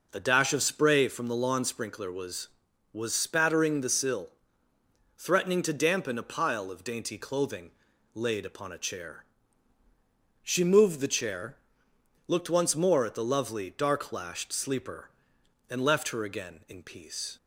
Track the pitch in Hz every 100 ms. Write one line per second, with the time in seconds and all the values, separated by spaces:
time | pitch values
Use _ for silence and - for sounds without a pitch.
0 | _ 101 110 127 135 139 - - 151 147
1 | 120 - 120 120 123 131 123 - 107 101
2 | 95 92 92 87 - _ _ _ _ 107
3 | 113 - - 165 160 160 156 147 127 -
4 | 135 113 85 _ _ _ _ _ _ _
5 | _ _ - 185 185 180 160 147 156 190
6 | - 117 110 - 160 113 95 90 123 117
7 | - 104 - 135 135 104 85 _ _ _
8 | _ 107 117 104 95 - 95 85 - 95
9 | 82 - _ _ _ _ _ _ _ _
10 | _ _ _ _ - - 180 196 214 151
11 | 135 - 117 90 113 - _ _ _ _
12 | _ _ - 175 175 175 175 151 185 156
13 | 110 - 117 139 117 110 92 - 143 143
14 | - 101 87 85 - - - 131 - -
15 | - _ _ _ _ _ _ 123 131 151
16 | - 120 104 98 90 82 - 92 - -
17 | 78 - - -